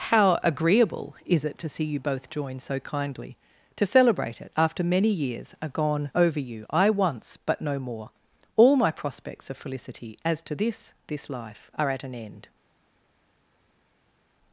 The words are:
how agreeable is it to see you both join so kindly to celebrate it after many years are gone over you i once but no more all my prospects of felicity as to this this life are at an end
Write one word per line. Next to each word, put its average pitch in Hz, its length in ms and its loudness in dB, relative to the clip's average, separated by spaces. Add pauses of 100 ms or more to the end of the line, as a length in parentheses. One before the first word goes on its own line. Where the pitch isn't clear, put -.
how 202 400 4
agreeable 170 720 2 (120)
is 160 180 2
it - 140 -4
to 160 100 -6
see 156 160 -4
you 147 140 -2
both 135 320 -4
join 135 260 -6
so 135 220 -4
kindly 139 580 -6 (400)
to 208 80 2
celebrate 185 560 2
it - 160 -14
after 160 260 0
many 180 240 2
years 131 540 -4
are 156 80 -6
gone 151 440 -2
over 165 260 4
you 117 300 -8
i 185 200 2
once 185 480 -2
but - 240 -2
no 143 180 -2
more 117 300 -8 (480)
all 254 180 10
my 214 160 2
prospects - 580 -10
of 135 60 -6
felicity 127 680 -10
as 147 180 0
to 151 120 -6
this 214 380 -4 (140)
this 147 220 -8
life 117 460 -10
are 147 140 0
at 135 140 -4
an 131 100 -8
end 107 360 -12 (2000)